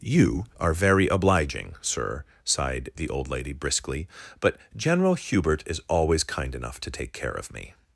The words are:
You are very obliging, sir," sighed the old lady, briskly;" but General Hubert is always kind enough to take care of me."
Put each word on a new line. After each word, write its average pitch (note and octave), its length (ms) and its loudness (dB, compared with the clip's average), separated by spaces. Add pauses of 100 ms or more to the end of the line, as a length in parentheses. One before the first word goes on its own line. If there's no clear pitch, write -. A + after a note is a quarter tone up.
You G#2+ 420 4 (140)
are E2 140 2
very G2 340 4
obliging, D#2+ 720 2
sir," - 440 -4 (200)
sighed C2 520 -2
the D#2+ 120 -6
old C2+ 200 -4
lady, C2 260 -6
briskly;" C#2 540 -4 (320)
but - 180 2 (180)
General F3 380 2
Hubert D#2+ 540 0
is D#2+ 200 -4
always D#2+ 360 2
kind C2 320 -4
enough A#1+ 260 -10
to C#2 100 -10
take A#1+ 220 -10
care - 180 -6
of - 220 -10
me." G1+ 220 -16 (200)